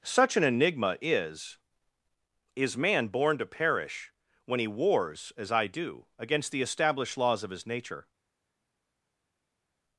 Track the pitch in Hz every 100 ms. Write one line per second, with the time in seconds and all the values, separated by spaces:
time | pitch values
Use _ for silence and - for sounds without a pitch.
0 | - - 254 214 147 120 170 151 101 87
1 | 156 123 80 80 - - _ _ _ _
2 | _ _ _ _ _ - 135 113 175 180
3 | 113 123 147 151 107 - 160 117 73 -
4 | - _ _ _ - 123 110 104 180 143
5 | 82 76 - - 101 113 104 123 160 64
6 | - - 120 151 - 139 123 - 156 139
7 | 123 - 123 110 101 92 113 120 - 71
8 | _ _ _ _ _ _ _ _ _ _
9 | _ _ _ _ _ _ _ _ _